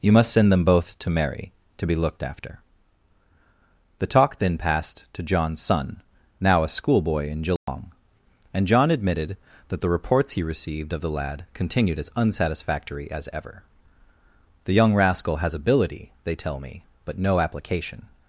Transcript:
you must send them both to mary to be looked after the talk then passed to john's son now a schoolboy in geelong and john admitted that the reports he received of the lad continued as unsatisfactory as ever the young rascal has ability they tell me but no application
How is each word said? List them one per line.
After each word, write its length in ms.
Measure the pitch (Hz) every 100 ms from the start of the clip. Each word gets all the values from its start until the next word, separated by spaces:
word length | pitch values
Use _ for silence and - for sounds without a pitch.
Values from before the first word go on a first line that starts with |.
you 100 | 104
must 220 | 110 117
send 180 | 113 107
them 140 | 92
both 320 | 85 87 - -
to 140 | -
mary 420 | 82 73 67 - _ _ -
to 80 |
be 100 | 82
looked 280 | 82 80 _
after 400 | 67 69 - - _ _ _ _ _ _ _ _ _ _ _ _ _ _
the 80 | 95
talk 320 | 131 139 -
then 180 | 95 82
passed 480 | 85 78 - - -
to 80 | -
john's 400 | 80 92 80 80
son 400 | - 87 67 - _ _ _ _
now 240 | 95 87
a 60 | 80
schoolboy 600 | - - 123 82 76 73
in 140 | 78
geelong 500 | 80 87 - 65 - _ _ _ _ _ _
and 140 | 95
john 240 | 92 117 147
admitted 480 | 151 98 80 78 95 _ - _
that 140 | 87
the 100 | 90
reports 400 | 85 - 127 139
he 120 | -
received 480 | 80 80 - 78 78
of 100 | 80
the 100 | 82
lad 340 | 76 71 71 -
continued 460 | - 87 247 143 76
as 100 | -
unsatisfactory 960 | - 113 95 82 78 - 76 - 71 73
as 180 | 76 -
ever 340 | 78 62 - _ _ _ _ _ _ _ _ _ _
the 80 | -
young 220 | 98 113
rascal 440 | 104 95 90 - 78
has 160 | 87
ability 600 | 78 73 135 92 - - _
they 120 | - 82
tell 240 | - 69
me 260 | 67 87 _ _
but 140 | - 82
no 200 | 95 92
application 680 | 80 78 - 87 - - - _